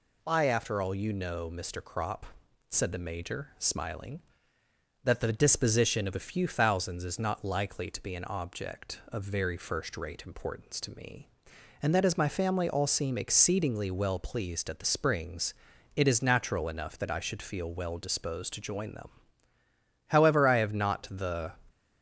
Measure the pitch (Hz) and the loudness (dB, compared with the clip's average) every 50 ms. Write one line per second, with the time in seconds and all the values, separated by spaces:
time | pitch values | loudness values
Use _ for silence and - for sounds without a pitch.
0 | _ _ _ _ _ 160 165 160 151 135 120 113 - - 110 101 95 92 98 98 | _ _ _ _ _ 0 2 4 4 4 4 2 0 0 0 0 0 0 0 0
1 | 104 107 101 98 92 87 85 85 85 82 87 85 85 - - - - - - - | 0 0 0 -2 -2 -2 -2 -4 -4 -4 -6 -6 -8 -6 -8 -8 -10 -6 -4 -4
2 | 82 90 - - - - - - _ _ _ _ _ _ - - - 92 90 92 | -2 -2 -4 -8 -10 -18 -18 -20 _ _ _ _ _ _ 0 0 0 0 -2 -4
3 | 87 85 82 85 82 - 113 135 147 - - _ - - - 80 80 85 82 78 | -4 -6 -6 -6 -6 -6 -6 -8 -8 -12 -12 _ -4 -2 -2 -2 -4 -4 -6 -8
4 | - - 139 180 _ _ _ _ _ _ _ _ _ _ _ _ _ _ _ _ | -8 -10 -12 -12 _ _ _ _ _ _ _ _ _ _ _ _ _ _ _ _
5 | _ 127 120 - - 113 107 - 147 143 - - - 117 110 117 117 - - 113 | _ 2 2 4 2 -2 4 4 6 4 6 4 4 4 6 6 4 4 2 0
6 | 101 95 98 95 - - - 180 180 165 - - 113 110 101 92 - 95 87 87 | -2 -2 -4 -6 -8 -4 -2 -2 -2 0 2 4 4 4 4 2 0 -4 -4 -4
7 | 90 90 87 - 110 107 107 - - 98 90 92 104 98 - - 92 92 - - | -4 -6 -4 -2 -2 -2 -2 -2 -4 -2 -2 -2 -2 -2 -4 -8 -8 -6 -8 -10
8 | - 98 90 87 90 - 101 95 85 90 - - - 50 50 - - - - - | -8 -8 -8 -8 -6 -6 -4 -6 -6 -6 -8 -8 -8 -8 -8 -12 -14 -16 -14 -16
9 | - - - 113 98 101 101 101 95 90 87 82 - - 90 80 - - - 85 | -12 -8 -8 -6 -4 -2 0 0 0 0 -2 -4 -4 -4 -4 -4 -4 -6 -8 -8
10 | 78 78 71 - - 92 - - - - - - - - - - - - - - | -8 -8 -8 -12 -12 -12 -12 -6 -6 -6 -6 -6 -12 -12 -10 -10 -10 -10 -12 -14
11 | - - - - - _ _ _ _ - - - - - - - - 147 165 185 | -14 -14 -14 -16 -18 _ _ _ _ -20 -20 -20 -20 -20 -10 -2 2 4 4 6
12 | 190 185 170 - 151 143 - - 190 190 185 185 175 170 - 143 143 139 - - | 4 4 4 4 2 2 2 0 0 2 2 2 0 0 2 2 2 2 2 0
13 | 147 135 127 104 - - - - - - 180 190 170 135 113 104 104 95 92 92 | 0 0 0 -2 -2 2 4 6 6 6 6 4 2 2 0 0 -2 -2 0 0
14 | 98 98 95 92 - - - 120 98 87 85 - - - 80 - - - - - | 0 0 0 -2 -4 -4 -4 -4 -4 -4 -4 -6 -6 -6 -8 -4 -2 -2 -2 0
15 | - 139 113 85 80 82 85 85 - - - - - - - - _ _ - 156 | 0 0 0 0 -2 -8 -6 -6 -6 -6 -6 -10 -20 -20 -20 -20 _ _ 0 4
16 | 143 135 123 110 131 127 127 123 - - 107 87 78 80 78 80 76 78 - - | 4 4 4 4 4 4 4 4 2 0 -2 0 0 -2 -4 -4 -6 -8 -6 -8
17 | - 80 78 85 - - - 92 - - 104 92 85 85 85 87 87 85 82 85 | -6 -4 -4 -4 -4 -6 -8 -8 -8 -8 -6 -6 -6 -6 -4 -6 -6 -4 -6 -6
18 | - 92 - - - 85 82 85 92 - - 107 - - 104 98 107 104 - - | -6 -6 -6 -4 -4 -6 -6 -6 -6 -8 -8 -8 -8 -6 -6 -6 -6 -8 -10 -12
19 | - - - - _ _ _ _ _ _ _ _ _ _ _ _ _ _ _ _ | -14 -16 -20 -20 _ _ _ _ _ _ _ _ _ _ _ _ _ _ _ _
20 | _ _ - 151 156 160 147 151 143 131 127 117 110 104 104 101 104 101 98 - | _ _ 6 8 8 8 8 8 6 6 6 6 4 2 2 0 2 0 0 -2
21 | - - 98 92 95 90 85 82 80 92 - - - - _ _ _ _ _ _ | -4 -10 -6 -4 -2 -2 -2 -2 -4 -6 -8 -12 -20 -20 _ _ _ _ _ _